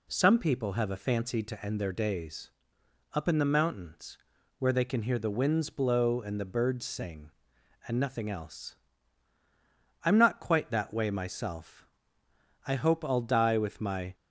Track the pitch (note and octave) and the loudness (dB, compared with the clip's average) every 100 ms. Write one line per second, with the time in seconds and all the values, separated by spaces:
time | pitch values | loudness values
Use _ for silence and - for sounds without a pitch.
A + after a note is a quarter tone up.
0 | _ - F#3 A#3 E3+ B2 G#2 G2 G#2 F#2+ | _ 2 4 6 2 0 0 -2 -2 -2
1 | - A#2+ A2+ A#2 G#2 G#2 G2+ G#2+ G2 F2+ | 0 -2 0 -4 -4 -8 -4 -2 -2 -2
2 | G#2+ F#2+ D#2+ - - _ _ _ _ _ | -2 -2 -6 -12 -18 _ _ _ _ _
3 | _ D3+ - D#3 C#3+ D3+ E3 G#2 E2+ - | _ -4 0 2 2 2 0 -4 -12 -14
4 | - - _ _ _ _ C3 B2+ B2+ A#2+ | -18 -20 _ _ _ _ 0 2 0 -2
5 | A2 A#2+ G#2+ G#2 C#3 D#3+ D3+ - C3 B2 | 0 0 0 0 2 2 -2 -2 2 4
6 | A#2+ A#2+ G#2 G#2 F#2+ A2+ B2+ B2+ - - | 2 0 -2 -4 -2 0 0 -2 -8 -8
7 | F#2 D#2 D2+ _ _ _ _ _ - A#2+ | -10 -10 -16 _ _ _ _ _ -4 -2
8 | C3+ B2 G#2+ F#2 D#2 - - _ _ _ | -2 -4 -4 -6 -8 -14 -16 _ _ _
9 | _ _ _ _ _ _ _ _ _ _ | _ _ _ _ _ _ _ _ _ _
10 | E3 G#3+ A3+ - - D#3+ - A2+ G2 A2+ | 4 6 6 2 0 0 2 -2 -2 -2
11 | G#2+ G2 F#2 - G#2+ E2 - - _ _ | 0 0 -4 -6 -6 -8 -12 -20 _ _
12 | _ _ _ _ _ _ - C3+ D#3 E3 | _ _ _ _ _ _ -4 0 2 2
13 | D3 B2+ A#2 A#2 A2+ A2+ G#2+ - G#2 F#2+ | 2 0 4 4 4 4 0 -4 -4 -4
14 | F#2 - _ | -6 -10 _